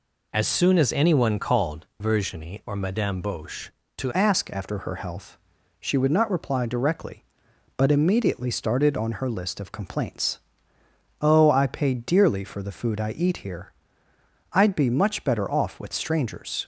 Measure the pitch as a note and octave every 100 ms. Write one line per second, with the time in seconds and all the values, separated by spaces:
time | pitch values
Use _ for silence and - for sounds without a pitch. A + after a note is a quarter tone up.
0 | _ _ _ A2 G#2+ - F3+ F#3 C3 C#3
1 | E3 D3 A#2 G#2 - B2 E2 D#2 - _
2 | G#2 A2 G2 E2+ D#2+ G2 - G2+ F#2+ F#2+
3 | G2+ F#2+ G2+ E2+ D2+ - - _ _ -
4 | B2+ F3+ G#3+ - - G2 - G2+ - F#2+
5 | F2+ F2 - _ _ _ _ _ - C3+
6 | C3 E3+ A3 F#3 - C3 A#2+ A#2+ C3+ D#3+
7 | - - _ _ _ _ _ - C3+ D3
8 | D#3+ A3 F3+ - B2 - A2 B2+ D3 C3+
9 | A2+ A2+ C3 G2+ F2+ - G2+ - G2 -
10 | A2 - - - _ _ _ _ _ _
11 | _ _ D3+ D#3 D#3 C3+ C#3 - C#3+ B2+
12 | - F#3 F#3 G2 F#2+ G2+ G2 - A#2 G#2
13 | G#2+ - F3+ E3+ G2+ F2+ - _ _ _
14 | _ _ _ _ _ F#3 G#3 F3+ C3 B2+
15 | G#3 - - A2 G2+ D3 G2 - - -
16 | - D#3+ B2 - - -